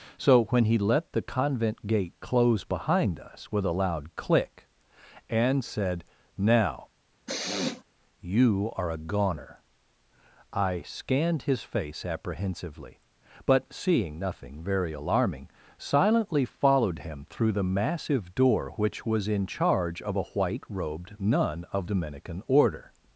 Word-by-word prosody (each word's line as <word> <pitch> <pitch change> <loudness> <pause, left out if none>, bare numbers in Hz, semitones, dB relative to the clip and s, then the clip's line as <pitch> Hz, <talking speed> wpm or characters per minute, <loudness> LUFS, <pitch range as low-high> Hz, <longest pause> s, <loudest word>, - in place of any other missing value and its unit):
So 125 -4 +6
when 120 +2 +3
he 115 +2 +4
let 115 +10 +1
the - - +1
convent 125 -6 -1
gate 100 -5 0
close 120 -5 +3
behind - - 0
us - - -16
with 105 -2 0
a 85 - +1
loud 85 -4 -2
click - - 0 0.6
and 125 +4 +2
said, 90 -6 -3 0.3
"Now, 105 - +2 1.3
you 105 +2 +2
are 90 -3 -1
a 80 - -4
goner," 90 +1 -3 0.9
I 95 -3 0
scanned 155 +2 -1
his 135 -6 0
face 75 -7 -5
apprehensively, 90 -4 -6 0.5
but 135 -1 +3
seeing 110 - 0
nothing 80 -5 -7
very 95 -3 -1
alarming, 75 -1 -1 0.3
silently 190 - +3
followed 125 - +2
him 75 -3 -10
through 110 -2 0
the 100 -1 0
massive 105 - -1
door 130 +3 +3
which 105 -1 -2
was 110 -3 0
in 105 -2 0
charge 85 -1 0
of - - -4
a - - +1
white - - -2
robed 90 +7 -6
nun 105 - +1
of 100 -3 -3
Dominican 85 -1 -5
order. 140 +3 +3
100 Hz, 130 wpm, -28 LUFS, 90-125 Hz, 1.3 s, So